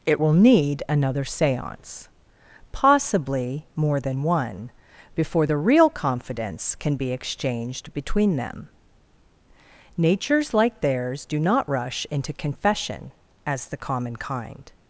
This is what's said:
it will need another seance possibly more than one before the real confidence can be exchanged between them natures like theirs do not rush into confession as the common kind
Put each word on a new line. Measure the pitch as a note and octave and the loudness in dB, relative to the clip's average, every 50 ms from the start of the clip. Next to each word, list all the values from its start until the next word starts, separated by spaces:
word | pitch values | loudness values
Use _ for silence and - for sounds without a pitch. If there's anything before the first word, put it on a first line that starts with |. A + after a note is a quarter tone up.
| _ | _
it | - D3+ - | 0 0 2
will | D#3 D#3 | 4 4
need | D3+ F3 G#3 B3+ C4 F3+ C#3+ C#3+ D3 C#3+ - - | 6 8 8 8 8 8 4 2 -2 -4 -2 0
another | D3+ D3 C#3 C3+ B2+ C#3 C3+ | 0 2 2 2 0 -2 -4
seance | - - - E3 C#3+ C3 A#2+ - - - - - - - - - _ _ _ _ _ _ _ _ - - - - - | -6 -2 0 0 0 0 -2 -4 -10 -12 -14 -18 -20 -20 -20 -20 _ _ _ _ _ _ _ _ -20 -20 -20 -18 -14
possibly | - - - C4+ C#4+ C#4+ - - - F#3 C3+ C3+ C#3 C3 B2 B2 C3 D3+ - _ _ | -6 2 4 6 6 4 4 0 -2 -2 0 0 -2 -2 -2 -4 -6 -8 -10 _ _
more | D#3+ D#3 D3 D3 C#3 | 0 0 2 2 0
than | C3 C3+ C3 C3+ | 0 -2 -2 -2
one | C#3+ D#3+ F3 D#3 B2 A2+ G2+ F2+ G#2+ B2 _ - _ _ - - - - - | 0 0 0 0 0 -2 -6 -10 -12 -12 _ -20 _ _ -20 -20 -20 -8 -2
before | - D#3+ - - E3 D#3 | -2 -2 0 2 0 2
the | C#3+ D3+ | 2 0
real | D3 D3+ G#3+ C#4 E4 D#4+ D#4 | 0 2 4 6 6 6 4
confidence | - - - C#3 B2+ B2 - - B2+ A#2 A2 G2+ E2 - - - - | 2 -2 -2 -2 -2 -2 -6 -8 -6 -6 -6 -6 -6 -8 -10 -12 -12
can | - - D3+ C#3+ | -4 -2 -2 -2
be | C3 C3+ B2+ | 0 -2 -4
exchanged | B2+ B2 - - - - - C3+ A#2+ A#2 A#2 B2 B2+ - - - | -4 -6 -6 -10 -8 -4 -4 -4 -4 -4 -6 -8 -10 -10 -14 -10
between | - D3+ C#3+ - - G#3 G#3+ G3+ E3+ | -10 -8 -4 0 2 2 4 2 2
them | C3 A#2 - - - D3+ - _ _ _ _ _ _ _ _ _ _ _ _ _ _ _ _ - _ _ - - - - - - | 0 -2 -6 -8 -12 -16 -16 _ _ _ _ _ _ _ _ _ _ _ _ _ _ _ _ -20 _ _ -20 -20 -20 -20 -12 -4
natures | - E3 D#3+ F#3+ G3 - - D4 D4+ D4 - | 0 2 2 2 0 0 0 0 0 0 0
like | - G#3+ A3 A#3+ A#3+ - | 2 2 2 2 0 0
theirs | - C#3+ C3 B2+ B2 B2+ C3 C#3+ - | -2 0 0 0 -2 -4 -6 -8 -6
do | - D3+ D3+ | -4 -2 0
not | D#3 F3+ A3 C4+ - | 0 2 2 0 0
rush | - C#3 B2+ A#2+ B2+ - - - - | -2 -4 -4 -4 -6 -8 -8 -8 -4
into | D#3 C#3 - - | -4 -4 -4 -4
confession | D3 - - D3 C#3 - - G3+ G#3+ - - - G#2 - - C3 - _ _ _ _ _ _ | -8 -6 -6 -6 -6 0 0 0 0 0 -6 -10 -10 -10 -12 -18 -20 _ _ _ _ _ _
as | D3+ C#3+ B2+ - | -6 -6 -6 -6
the | - - | -12 -14
common | - - - C3+ B2 B2 A#2+ A#2 | -12 -6 -6 -4 -4 -4 -6 -8
kind | A2 - - C#3 B2 A2 - - - - - - _ _ | -10 -8 -8 -8 -8 -8 -12 -16 -18 -20 -20 -20 _ _